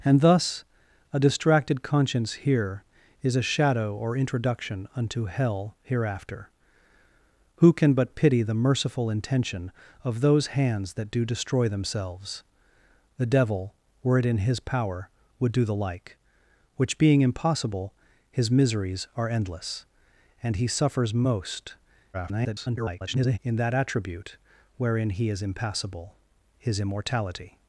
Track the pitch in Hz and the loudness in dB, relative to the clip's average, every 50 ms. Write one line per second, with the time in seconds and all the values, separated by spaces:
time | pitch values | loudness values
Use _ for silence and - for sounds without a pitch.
0 | - 139 139 139 151 165 180 170 - - - - - _ _ _ _ _ _ _ | 6 6 6 8 8 8 6 6 4 -2 -6 -10 -14 _ _ _ _ _ _ _
1 | _ _ - 143 135 143 - - - 160 156 151 135 - 147 127 - - 147 143 | _ _ -2 2 4 4 2 4 4 4 4 4 4 0 -4 -4 -2 0 2 2
2 | 139 127 - 123 113 107 - - - 143 135 120 104 95 95 101 _ _ _ _ | 2 2 0 -2 -2 -2 -6 -4 0 0 2 2 0 -2 -6 -10 _ _ _ _
3 | _ _ _ _ - 131 120 131 120 - - - 151 139 127 117 110 104 101 107 | _ _ _ _ -2 0 0 0 0 0 0 2 2 2 2 0 -2 -2 -4 -4
4 | 113 113 120 135 135 127 - 120 113 127 120 - - - 110 95 95 - _ 127 | -4 -4 0 -2 -2 -2 -2 -2 -2 -2 -2 -2 -6 -8 -8 -8 -8 -8 _ -6
5 | 117 104 - 117 113 92 - - 135 120 104 95 101 107 - _ _ - 131 120 | -4 -4 -4 -4 -6 -4 -2 -2 0 0 0 -4 -6 -10 -12 _ _ -4 -2 -2
6 | 113 107 98 95 - - 98 104 101 _ _ _ _ _ _ _ _ _ _ _ | 0 -2 -4 -6 -10 -12 -14 -14 -14 _ _ _ _ _ _ _ _ _ _ _
7 | _ _ _ _ _ _ _ _ _ _ _ _ 165 170 160 - 165 147 135 127 | _ _ _ _ _ _ _ _ _ _ _ _ 8 8 8 8 4 4 4 4
8 | 127 - _ - - 151 127 120 113 107 113 110 120 135 139 - - 135 - 131 | 0 -2 _ 2 2 4 4 4 0 0 0 2 2 2 2 2 0 -4 -4 -2
9 | 120 113 107 107 - - 139 127 117 - - 90 87 92 _ - - - - _ | -2 -2 -2 -4 -2 0 0 0 0 -2 -6 -8 -10 -12 _ -18 -20 -20 -20 _
10 | - 127 113 117 131 147 147 151 135 - - 139 139 127 110 104 95 90 - - | -6 -6 -2 2 4 4 4 4 2 0 -2 0 0 0 0 -2 -4 -6 -8 -10
11 | 110 104 - 120 117 113 120 - - - - 127 120 110 101 98 95 - - 107 | -10 -4 -2 -2 -2 -2 -2 -6 -4 -2 0 0 2 0 0 -2 -4 -4 -6 -6
12 | 95 92 90 95 101 - - - _ _ _ _ _ _ _ _ _ _ _ _ | -6 -8 -10 -12 -12 -12 -14 -14 _ _ _ _ _ _ _ _ _ _ _ _
13 | _ _ _ - 127 117 127 135 127 107 107 92 92 101 _ _ _ _ _ _ | _ _ _ -4 0 2 4 4 4 2 0 -4 -6 -10 _ _ _ _ _ _
14 | - 127 127 127 123 123 117 107 95 127 127 - _ - - 127 113 98 90 90 | 0 2 4 4 4 2 2 2 2 0 0 -2 _ -4 -2 -2 -2 -2 -4 -8
15 | 95 _ _ _ _ _ _ _ 123 120 113 127 120 104 104 101 104 92 87 90 | -10 _ _ _ _ _ _ _ -2 0 2 2 2 2 0 -2 -2 -4 -6 -10
16 | _ - - _ _ _ _ _ _ _ _ _ _ _ _ - 131 - - _ | _ -20 -20 _ _ _ _ _ _ _ _ _ _ _ _ -2 -2 -2 2 _
17 | 156 156 147 139 135 127 123 - - 165 156 - - 113 101 95 92 101 _ _ | 4 6 6 6 4 4 2 0 0 0 0 0 -2 -4 -6 -6 -8 -8 _ _
18 | _ _ _ _ _ _ _ - 120 110 123 135 139 120 110 107 95 92 92 92 | _ _ _ _ _ _ _ -2 0 2 4 4 4 4 2 -2 -4 -4 -6 -8
19 | - _ _ - 117 113 117 113 104 92 85 80 - - - - - _ _ _ | -10 _ _ -6 -4 -2 -2 -2 -2 -4 -6 -10 -10 -12 -12 -14 -16 _ _ _
20 | _ _ _ _ _ _ _ _ - 117 107 90 123 110 - - 151 135 - 131 | _ _ _ _ _ _ _ _ -6 -4 -2 -2 -2 -2 -2 0 -2 0 0 -2
21 | 120 110 104 120 123 131 120 98 87 - - - _ - - _ _ _ _ _ | -2 0 0 0 0 0 0 -2 -4 -8 -12 -12 _ -16 -20 _ _ _ _ _
22 | _ _ - 92 90 92 101 110 120 120 107 104 - 120 117 110 113 113 87 87 | _ _ -10 -8 -8 -6 -4 -2 -2 -4 -4 -6 -6 -6 -4 -4 -4 -6 -6 -8
23 | - - - 135 127 127 120 98 _ 123 113 110 120 117 123 131 135 - - 120 | -10 -6 -2 -2 0 0 -2 -2 _ -4 -2 -2 -2 0 0 -2 -2 -2 -4 -6
24 | 92 95 87 85 - - - _ _ _ _ _ _ _ _ - 127 117 113 113 | -6 -6 -10 -10 -12 -16 -20 _ _ _ _ _ _ _ _ -4 -2 0 0 0
25 | 113 110 92 92 117 110 104 90 104 98 92 - 120 107 98 - - 95 95 85 | 0 -2 -2 -2 -2 -2 -2 -4 -4 -6 -6 -4 -6 -6 -6 -6 -8 -8 -10 -12
26 | 85 98 _ _ _ _ _ _ _ _ _ _ _ 123 104 98 104 98 98 104 | -14 -16 _ _ _ _ _ _ _ _ _ _ _ -4 -2 -2 -2 -2 -4 -4
27 | 104 - 131 117 104 92 87 - - - _ _ _ | -4 -4 -4 -4 -4 -6 -8 -12 -16 -18 _ _ _